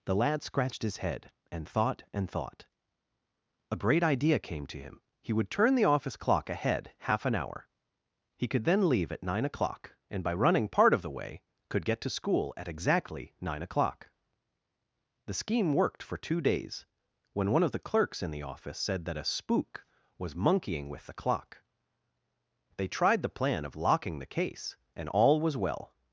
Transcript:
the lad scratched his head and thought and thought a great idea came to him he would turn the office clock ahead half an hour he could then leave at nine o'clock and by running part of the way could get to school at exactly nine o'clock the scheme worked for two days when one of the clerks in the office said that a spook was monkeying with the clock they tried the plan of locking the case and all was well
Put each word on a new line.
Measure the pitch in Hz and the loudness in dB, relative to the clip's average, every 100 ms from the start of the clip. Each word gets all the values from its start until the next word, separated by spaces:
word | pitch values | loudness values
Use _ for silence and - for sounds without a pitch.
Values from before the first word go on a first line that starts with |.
the | - | 0
lad | 95 127 151 | 2 2 0
scratched | - - 131 - | -2 -2 -2 -2
his | 110 - | -4 -2
head | 92 67 - _ _ | -4 -4 -10 _ _
and | 85 78 | -10 -2
thought | 110 117 - - | 0 0 -2 -6
and | 101 92 | -4 -2
thought | 90 65 - - _ _ _ _ _ _ _ _ _ _ | -2 -6 -10 -20 _ _ _ _ _ _ _ _ _ _
a | |
great | 92 101 160 | -2 2 4
idea | 165 131 151 139 | 2 2 2 2
came | - 78 71 | 0 -8 -6
to | 71 | -10
him | 69 - _ _ | -12 -16 _ _
he | - | -2
would | 110 110 | 0 0
turn | - 226 | 2 4
the | 262 | 6
office | 190 147 135 - | 4 4 0 -4
clock | - 87 - | 2 2 2
ahead | 87 135 82 - _ | -4 0 -2 -4 _
half | - 107 131 | -2 0 0
an | |
hour | 104 60 50 - _ _ _ _ _ _ | -2 -2 -8 -16 _ _ _ _ _ _
he | _ 120 | _ -2
could | 123 | 0
then | 117 202 185 | 2 4 4
leave | 117 80 | 4 0
at | - | -4
nine | 90 95 | -2 -2
o'clock | 139 - - - - _ _ | -2 -2 -4 -4 -16 _ _
and | 98 | -4
by | 87 | -2
running | 87 135 180 107 | 2 4 4 2
part | - 226 | 2 4
of | 127 | 2
the | 82 | 0
way | 65 50 - _ _ _ | -8 -10 -12 _ _ _
could | 101 | -2
get | 98 113 | 0 -2
to | - | -4
school | - - 165 71 - | -4 0 0 0 -6
at | 87 | -8
exactly | 78 98 175 - 78 71 _ | -2 0 0 0 -10 -10 _
nine | 90 76 | -4 -4
o'clock | 87 147 101 - - _ _ _ _ _ _ _ _ _ _ _ - | -2 0 0 -2 -20 _ _ _ _ _ _ _ _ _ _ _ -8
the | |
scheme | 92 - 233 175 | -6 0 2 4
worked | 139 120 - | 4 2 -2
for | - 90 | -10 -8
two | - 170 | -2 0
days | 131 87 - - - _ _ _ _ | 2 0 -2 -12 -16 _ _ _ _
when | 196 98 | 0 2
one | 135 | 4
of | 165 | 2
the | - | 0
clerks | - 220 - - | 0 0 0 -2
in | 87 | -4
the | 73 | -4
office | 69 67 73 73 | -8 -8 -10 -6
said | - 95 | -4 -2
that | 85 76 | -2 -4
a | |
spook | - - - 233 - - _ _ _ _ | -4 -6 0 0 0 -12 _ _ _ _
was | 90 | -6
monkeying | 76 117 190 - 78 71 | 0 2 2 0 -4 -4
with | 69 | -10
the | - | -10
clock | - 127 113 - - _ _ _ _ _ _ _ _ _ _ _ - | -6 -2 -2 -4 -20 _ _ _ _ _ _ _ _ _ _ _ -6
they | 95 | -4
tried | - 180 220 | 2 2 2
the | 113 - | 0 -2
plan | 135 95 | 0 0
of | 71 | -2
locking | 76 85 156 - 76 | 0 2 2 0 -6
the | 67 | -6
case | - 180 - - - _ | -4 -4 -6 -14 -14 _
and | - 80 | -10 -2
all | 101 120 156 | 4 4 4
was | 160 135 | 2 0
well | 90 52 - _ _ | -2 -4 -10 _ _